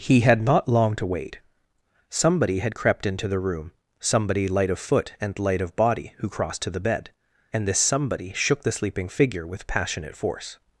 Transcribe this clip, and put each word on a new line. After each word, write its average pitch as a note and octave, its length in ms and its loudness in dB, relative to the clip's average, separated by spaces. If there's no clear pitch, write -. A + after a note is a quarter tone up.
He B2+ 200 6
had A#2 200 6
not C3+ 260 4
long A2+ 280 4
to G#2+ 100 -4
wait. F2 360 -6
Somebody C#3 480 2
had G#2+ 160 -2
crept - 320 0
into F#2+ 220 -2
the G2 100 0
room, F2+ 340 -4
somebody G2+ 480 0
light F#2 240 2
of F2 80 -2
foot - 420 0
and G2+ 160 -4
light F#2+ 240 0
of F2+ 140 -6
body A2 420 0
who A2 100 -6
crossed F2+ 360 -6
to G2 80 -6
the F2+ 80 -6
bed. G#2 320 -2
And A2 140 0
this F#2+ 100 0
somebody G2+ 560 -2
shook - 300 0
the A#2+ 80 0
sleeping F#2+ 380 -4
figure F#2 360 0
with F2 220 -12
passionate F2 480 -6
force. - 420 -6